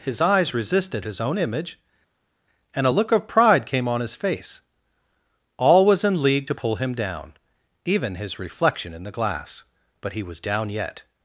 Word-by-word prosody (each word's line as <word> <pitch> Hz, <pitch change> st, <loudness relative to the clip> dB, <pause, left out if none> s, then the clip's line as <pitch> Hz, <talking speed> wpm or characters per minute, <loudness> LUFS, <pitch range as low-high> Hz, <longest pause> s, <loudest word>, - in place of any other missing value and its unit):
His 130 Hz, 0 st, -5 dB
eyes 175 Hz, -1 st, +3 dB
resisted 185 Hz, -, -1 dB
his 105 Hz, -3 st, -7 dB
own -, -, -1 dB
image, -, -, -4 dB, 0.9 s
and 135 Hz, -1 st, 0 dB
a 130 Hz, -, +5 dB
look 210 Hz, -, +1 dB
of 220 Hz, -1 st, +3 dB
pride 225 Hz, -2 st, +6 dB
came 130 Hz, -2 st, -2 dB
on 120 Hz, 0 st, -1 dB
his 120 Hz, 0 st, -4 dB
face. -, -, -3 dB, 1.0 s
All 175 Hz, +9 st, +7 dB
was 200 Hz, -2 st, +5 dB
in 190 Hz, -7 st, +1 dB
league 140 Hz, 0 st, +2 dB
to 150 Hz, -, -2 dB
pull 115 Hz, -6 st, -3 dB
him 130 Hz, +1 st, -3 dB
down, 100 Hz, -9 st, -6 dB, 0.5 s
even 175 Hz, -, -1 dB
his 100 Hz, 0 st, -7 dB
reflection 85 Hz, -1 st, -1 dB
in 85 Hz, +2 st, -13 dB
the 105 Hz, -, -10 dB
glass, 105 Hz, -4 st, -5 dB, 0.4 s
but -, -, -6 dB
he 110 Hz, -, -6 dB
was 85 Hz, -4 st, -11 dB
down 105 Hz, +2 st, -2 dB
yet! 105 Hz, 0 st, -7 dB
125 Hz, 180 wpm, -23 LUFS, -, 1.0 s, All